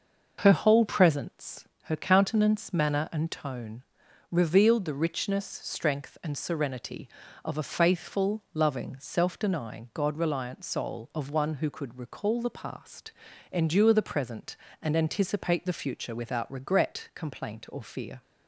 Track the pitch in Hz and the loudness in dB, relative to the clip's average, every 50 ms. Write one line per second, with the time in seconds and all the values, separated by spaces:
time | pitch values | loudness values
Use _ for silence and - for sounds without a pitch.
0 | _ _ _ _ _ _ _ - - 202 185 - - 214 220 233 226 - - - | _ _ _ _ _ _ _ 4 6 6 6 8 6 6 6 6 6 2 4 6
1 | 190 165 143 147 120 - _ _ - - - - - _ _ _ _ - 160 - | 6 6 6 2 -6 -8 _ _ -16 -14 -14 -16 -18 _ _ _ _ -6 -6 -4
2 | - - 185 196 202 - - 214 208 214 214 208 - - - 165 151 151 147 147 | 2 4 4 4 4 4 2 2 4 4 2 0 -2 -2 0 0 2 2 2 0
3 | 156 - - 151 160 160 - - - 139 131 123 117 110 107 123 - _ _ _ | -2 -2 -2 -2 -2 -2 -4 -6 -6 -6 -6 -6 -6 -8 -10 -12 -14 _ _ _
4 | _ _ _ _ _ _ 170 170 175 156 160 190 208 220 233 233 185 160 139 139 | _ _ _ _ _ _ 2 2 2 6 6 6 8 8 4 4 0 -4 -2 -2
5 | 156 170 - - - - 196 196 196 - - - - - - - - 156 139 143 | -2 -2 -2 -4 -4 -2 -2 -2 -4 -6 -14 -14 -12 -10 -10 -2 0 0 0 0
6 | 139 - - - - 156 143 - - - 170 151 151 135 131 120 - - - - | -6 -12 -18 -10 -6 -6 -6 -6 -4 -4 -2 -2 -2 -2 -4 -8 -10 -10 -10 -10
7 | 143 _ - - - - - - _ - 143 147 - - - - 170 175 185 - | -12 _ -18 -20 -20 -20 -20 -10 _ -6 -4 -4 -6 -6 2 2 4 4 4 0
8 | - - - 196 190 196 214 214 _ _ _ 156 156 151 131 127 - 127 127 135 | -4 -6 -2 0 0 0 -2 -4 _ _ _ 2 2 2 2 -2 -8 -8 -10 -12
9 | - - - 165 175 180 - _ - 202 185 147 120 110 113 110 117 120 _ - | -14 -4 0 0 0 0 0 _ -2 -2 -2 -2 -4 -8 -10 -10 -12 -10 _ -2
10 | 147 147 147 151 170 160 151 135 123 123 127 - - - - 151 123 117 107 107 | -2 -2 0 0 -2 -2 -2 -2 -4 -6 -8 -12 -10 -6 -4 -4 -4 -4 -6 -8
11 | 117 - - 156 135 139 143 156 147 156 156 131 160 147 - - 143 120 120 127 | -10 -6 -6 -6 -4 0 0 0 0 0 0 -2 -4 -4 -4 -4 -8 -8 -8 -12
12 | 123 - - - - 208 233 240 233 240 _ - - 131 - - - - - - | -12 -12 -10 -2 0 0 0 0 -2 -4 _ -6 -10 -10 -10 -10 -16 -18 -20 -18
13 | _ - _ _ - - - - - _ - 175 160 156 156 196 214 226 214 214 | _ -20 _ _ -20 -20 -20 -20 -16 _ -2 0 0 4 4 6 6 6 6 4
14 | - - - 156 127 117 117 107 - - - _ - - - _ - 156 147 165 | 2 0 -4 -4 -2 -2 -6 -10 -10 -14 -18 _ -20 -20 -20 _ -2 0 2 2
15 | 160 156 - - 190 - - - - - 175 - _ 185 170 - - 143 117 _ | 2 0 0 0 0 0 0 -4 0 0 -2 0 _ -4 -4 -4 -4 -6 -6 _
16 | - - 113 117 117 - 127 117 117 - 139 131 135 - 185 190 147 - _ - | -8 -8 -6 -6 -4 -4 -4 -4 -4 -4 -8 -10 -4 0 2 2 2 2 _ -14
17 | - - _ - - 147 - - - 113 110 113 - - - 127 113 - - 139 | -14 -14 _ -8 -8 -8 -6 -6 -8 -8 -8 -10 -12 -10 -10 -10 -10 -8 -8 -8
18 | 113 107 - 127 _ _ _ _ _ | -8 -8 -10 -14 _ _ _ _ _